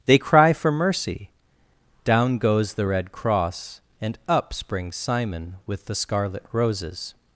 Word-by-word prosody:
They 135 +1 +10
cry 155 +2 +7
for 155 +1 0
mercy. 170 - -2 0.7
Down 120 +2 +3
goes 110 -2 +1
the 105 -2 -2
red 95 -1 -2
cross, 95 -7 -3 0.2
and 110 +1 -6
up - - +1
springs 90 -2 -7
Simon 95 -9 -4
with 100 -1 -8
the 105 - -7
scarlet 100 -1 -2
roses!" 100 -7 -3
110 Hz, 140 wpm, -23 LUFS, 95-120 Hz, 0.7 s, They